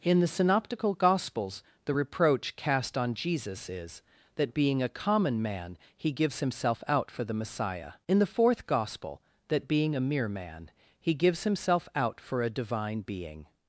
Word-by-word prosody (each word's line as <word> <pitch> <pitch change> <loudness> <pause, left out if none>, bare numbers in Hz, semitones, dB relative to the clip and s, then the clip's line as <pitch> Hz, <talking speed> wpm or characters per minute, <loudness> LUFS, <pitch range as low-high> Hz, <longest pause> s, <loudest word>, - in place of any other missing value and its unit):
In 180 0 +6
the 175 - +5
synoptical 200 +5 +2
gospels 175 - +2 0.2
the 145 - 0
reproach 145 0 +2
cast 135 -2 0
on 120 -2 0
Jesus 115 - -4
is, 85 -3 -10 0.3
that 120 - 0
being 140 -3 +2
a 125 - +2
common 190 - +1
man, 90 -5 -5 0.2
he 155 -3 -2
gives 155 -3 0
himself 120 -4 -1
out 145 -3 +1
for 120 - -5
the 115 - -5
Messiah; 95 -7 -5
in 195 +2 +5
the 205 - +2
fourth 235 +1 +4
gospel, - - -3 0.3
that 150 -2 0
being 155 -1 +2
a 130 +1 0
mere 135 -7 0
man, 85 -5 -10 0.3
he 165 - +1
gives 175 +4 +3
himself 190 -4 +1
out 115 -3 -1
for 125 -2 -3
a 115 - +1
divine 110 -2 -4
being. 85 -6 -10
135 Hz, 170 wpm, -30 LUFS, 110-170 Hz, 0.3 s, In